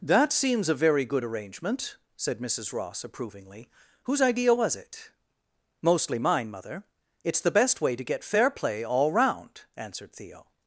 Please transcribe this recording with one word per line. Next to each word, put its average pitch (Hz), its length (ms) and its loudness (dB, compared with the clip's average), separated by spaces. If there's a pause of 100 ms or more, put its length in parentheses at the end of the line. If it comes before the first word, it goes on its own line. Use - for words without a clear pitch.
"That 220 320 4
seems 240 340 2
a 160 60 2
very 147 320 4
good 120 200 0
arrangement," 113 720 -6 (180)
said 117 240 -4
Missus 117 320 -6
Ross 104 320 -6
approvingly. 104 640 -12 (340)
"Whose 277 180 0
idea 247 320 4
was 240 240 2
it?" - 340 -18 (720)
"Mostly 156 380 2
mine, 127 320 0
mother. 107 320 -12 (400)
It's 165 160 -2
the 180 180 2
best - 240 2
way 131 140 2
to 131 80 -8
get 135 200 -4
fair 233 280 4
play 113 320 -4
all 127 280 2
round," 185 500 -2 (140)
answered - 380 -12
Theo. 85 320 -16 (220)